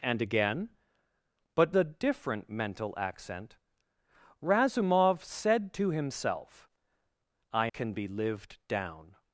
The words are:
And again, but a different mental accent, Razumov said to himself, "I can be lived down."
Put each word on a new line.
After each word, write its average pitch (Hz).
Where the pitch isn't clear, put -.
And 120
again, 110
but 165
a 190
different 151
mental 107
accent, 101
Razumov 190
said 214
to 196
himself, 135
"I 113
can 113
be 104
lived 104
down." 87